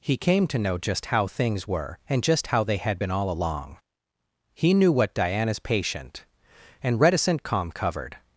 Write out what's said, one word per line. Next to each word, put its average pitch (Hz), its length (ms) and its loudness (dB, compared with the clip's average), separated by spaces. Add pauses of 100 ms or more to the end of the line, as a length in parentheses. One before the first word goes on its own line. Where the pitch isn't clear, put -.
He 135 160 0
came 185 300 2
to 135 100 -2
know 95 220 0
just 95 260 -4
how 107 220 0
things 107 420 -2
were, 82 300 -4 (100)
and 131 160 0
just - 240 0
how 113 160 2
they 101 140 0
had 98 220 -4
been 95 120 -2
all 95 220 0
along. 80 460 -4 (760)
He 170 180 2
knew 190 200 6
what 120 220 2
Diana's 104 440 0
patient 87 680 -4 (580)
and 120 180 0
reticent 170 420 4
calm 87 300 -2
covered. 76 460 -4 (180)